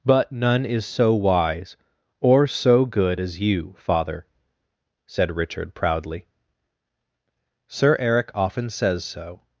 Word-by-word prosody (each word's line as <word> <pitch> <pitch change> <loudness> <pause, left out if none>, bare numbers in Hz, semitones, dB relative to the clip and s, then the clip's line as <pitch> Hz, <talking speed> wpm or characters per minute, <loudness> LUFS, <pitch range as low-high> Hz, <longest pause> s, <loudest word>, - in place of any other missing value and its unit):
"But 130 +1 +3
none 120 0 +1
is 115 -2 -3
so 110 +2 +2
wise 90 -4 0 0.4
or 130 +3 +5
so 125 -1 +4
good 95 -7 -1
as 90 -1 -6
you, 100 -6 -2
father," 80 -1 -3 0.8
said 85 - -2
Richard, 85 0 -6
proudly. 80 +2 -3 1.4
"Sir 145 +3 +3
Eric 120 -1 0
often 105 +5 -3
says 90 -5 -2
so." 85 +1 -12
100 Hz, 120 wpm, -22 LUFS, 85-120 Hz, 1.4 s, or